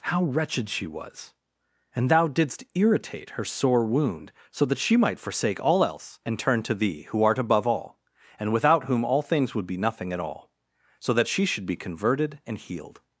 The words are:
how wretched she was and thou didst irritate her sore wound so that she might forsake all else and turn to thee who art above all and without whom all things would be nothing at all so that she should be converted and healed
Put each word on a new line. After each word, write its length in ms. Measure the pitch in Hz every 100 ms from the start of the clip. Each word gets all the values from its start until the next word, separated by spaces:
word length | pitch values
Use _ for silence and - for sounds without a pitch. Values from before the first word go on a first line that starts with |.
how 220 | - 175
wretched 460 | 170 131 156 - 107
she 180 | - 90
was 460 | 78 - - - _ _ _ _ _ _
and 140 | - 123
thou 180 | 160 165
didst 360 | 135 147 - -
irritate 580 | 175 214 220 - - -
her 140 | -
sore 400 | 104 - 131 123
wound 460 | 113 127 139 80 80 _ _
so 160 | -
that 120 | 135 120
she 180 | -
might 240 | 233 196 92
forsake 400 | - - 110 95
all 240 | 127 185
else 360 | 127 76 - -
and 140 | - 110
turn 240 | - 117
to 100 | 113
thee 300 | 104 107 76 -
who 140 | 107
art 140 | 107 110
above 300 | 113 110 113
all 320 | 104 - _ _ _ - -
and 140 | 107
without 320 | 110 147 160
whom 180 | - 123
all 180 | 120 135
things 320 | - 156 127
would 140 | 113 92
be 100 | 92
nothing 360 | 110 - 92
at 60 | 90
all 300 | 80 76 _ _ _ _ _ _
so 140 | -
that 140 | 127 156
she 180 | -
should 200 | 196 -
be 100 | 92
converted 640 | 87 98 82 107 135 151 147
and 120 | - 107
healed 440 | - 82 78 - _ _